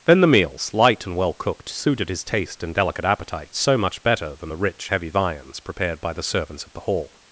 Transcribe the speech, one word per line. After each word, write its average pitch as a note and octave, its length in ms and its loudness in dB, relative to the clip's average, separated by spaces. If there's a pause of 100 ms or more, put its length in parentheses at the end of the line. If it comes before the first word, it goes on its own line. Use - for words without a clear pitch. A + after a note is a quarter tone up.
Then F3+ 160 8
the F3+ 60 8
meals, G2+ 460 4
light A2+ 320 4
and F2+ 100 -6
well F2+ 180 2
cooked, - 360 -6
suited A#2+ 400 -2
his F#2 140 -6
taste - 400 -4
and E2+ 100 -6
delicate E2+ 320 0
appetite F2 480 -2
so C#3 240 2
much G2 240 -2
better E2+ 340 0
than D#2+ 140 -12
the D#2 80 -6
rich F2+ 340 -10
heavy E2+ 200 -2
viands D#2 520 -4
prepared E2+ 400 -6
by E2+ 100 -4
the D#2+ 100 -8
servants D#2+ 440 -4
at - 80 -20
the - 80 -12
Hall. F2 500 -4